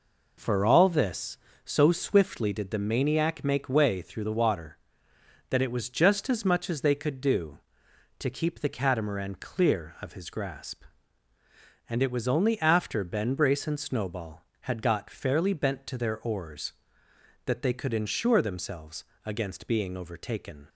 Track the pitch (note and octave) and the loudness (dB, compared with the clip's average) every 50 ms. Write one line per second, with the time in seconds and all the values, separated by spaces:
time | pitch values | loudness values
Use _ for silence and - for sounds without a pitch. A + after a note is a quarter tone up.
0 | _ _ _ _ _ _ _ - - - G#2 G2 G2 G#2+ B2+ D#3+ F#3 F#3+ E3+ D#3 | _ _ _ _ _ _ _ -8 -2 0 2 2 4 6 6 6 6 6 4 2
1 | A2 F#2 - - - - - _ _ _ - _ _ - - - C#3+ E3 E3+ - | 0 0 -2 -8 -10 -12 -12 _ _ _ -20 _ _ -4 4 4 6 6 4 2
2 | - - - G3+ G3 - - - A#2 G#2 G2+ A2 G2+ F#2 G#2+ G2+ G2+ G#2+ A2 B2 | -4 4 4 4 4 4 -2 -2 -2 -2 0 -2 -4 -2 -2 -2 0 0 2 2
3 | C3+ D3+ D3+ D#3 D3+ D#3+ - - B2+ C#3 C#3 C#3 - - B2+ D3+ D3+ B2 G2 F#2 | 2 2 2 2 0 0 -2 -2 -2 0 0 0 -2 2 4 4 4 4 2 -2
4 | E2+ - - A2+ G#2 G#2+ A2 A2+ A#2 A2+ G#2 E2+ D#2+ D2+ - _ _ _ _ _ | -6 -8 -6 -4 -4 -2 0 2 2 2 2 0 -6 -14 -16 _ _ _ _ _
5 | _ _ _ _ _ - - _ _ _ - B2+ C3 A#2+ B2 B2 G#2+ - - - | _ _ _ _ _ -20 -20 _ _ _ 0 0 0 0 -2 -4 -6 -6 0 4
6 | E3 F#3+ G3+ - - - B3+ G#3+ - F#3+ F3+ F3 - - E3 C#3 - D3 C#3+ C#3+ | 4 4 4 2 0 -2 -2 0 2 0 0 2 0 -4 -6 0 2 2 2 2
7 | - D#3 C#3 C3 C3 C#3 A#2+ F#2+ E2 D2+ C#2 - _ _ _ _ _ _ _ _ | 0 -6 -6 0 2 2 2 2 0 -6 -12 -18 _ _ _ _ _ _ _ _
8 | _ _ _ _ - B2+ - - D#3+ E3+ - - - C#3 - - C3+ C3+ B2+ A#2 | _ _ _ _ -6 -6 -2 0 -2 -2 -2 -2 -4 -4 -2 0 0 2 2 2
9 | G#2 G#2 G2+ G2+ G2 G2 F#2+ - - - - - F3+ D#3+ A2 F2 D#2 D#2+ - - | 0 -2 -2 -4 -4 -4 -6 -8 -12 -10 0 2 4 4 4 2 -2 -12 -12 -12
10 | - F2+ - F#2+ F2 - - A2 G2+ F#2 D#2+ C#2+ - - - _ - - _ _ | -12 -12 -10 -12 -12 -8 -6 -6 -6 -6 -8 -10 -12 -14 -16 _ -18 -20 _ _
11 | _ _ _ _ _ _ _ _ _ _ _ - - - _ _ _ - A#2 B2 | _ _ _ _ _ _ _ _ _ _ _ -20 -20 -20 _ _ _ -6 -2 -2
12 | C3+ B2+ B2 B2 G#2+ B2+ C3 D#3+ G3 A3 A3+ - D#3+ D#3 E3 F3+ - - - A2 | 0 0 -2 -2 0 0 0 2 2 0 0 2 2 4 4 4 2 0 -2 -2
13 | F#2+ F2 G#2 G#2+ G#2+ A#2+ C3+ C#3 D3+ C3 C#3 C3+ - D#3 D3+ C#3+ - - C3 A#2 | -2 -2 -4 -2 -2 -2 2 2 4 2 2 0 0 -4 -4 -4 -4 -4 -2 -2
14 | G2+ F2+ E2+ F2+ E2 D#2+ D2+ - _ _ _ _ - - A#2+ A2+ A2 B2 A2 G#2 | -2 -2 -4 -8 -10 -10 -14 -16 _ _ _ _ -6 -4 -4 0 0 0 0 0
15 | - - - - - C3 C3+ D#3+ F3 G3+ F#3+ D3 - C3+ C#3 B2+ _ - C3+ A#2+ | -4 -12 -18 -6 -2 0 0 2 0 0 0 0 0 -2 -2 -2 _ -8 -6 -2
16 | B2 A2 A2 - - A#2+ A2 G2 E2 D#2+ D2+ D2 - - _ _ _ _ _ _ | -2 -2 -2 -2 -4 -4 -4 -4 -6 -8 -12 -10 -10 -12 _ _ _ _ _ _
17 | _ _ _ _ _ _ _ _ _ - - - - B2+ B2 B2+ - C3 A#2 A2 | _ _ _ _ _ _ _ _ _ -2 -2 0 0 -2 0 0 -2 -2 0 0
18 | G#2+ G2+ - - - A#3+ B3 F#3+ A#2 G#2 F#2 F2+ - - F#2 D#2+ D#2 D#2 - - | -2 -2 -4 0 2 4 4 4 4 2 -4 -4 -6 -8 -8 -10 -10 -14 -14 -16
19 | - _ _ _ _ G#2+ G#2 G#2+ G#2+ G2 F#2+ - - - A#2 A2 G2+ F#2 F#2 F#2 | -16 _ _ _ _ -6 -4 -2 -4 -4 -4 -10 -4 0 0 0 0 -2 -4 -6
20 | F2+ E2 E2+ - - - A#2 G#2 - - D#2+ C#2+ C#2+ - _ | -8 -8 -10 -10 -6 -6 -6 -6 -6 -10 -14 -14 -18 -20 _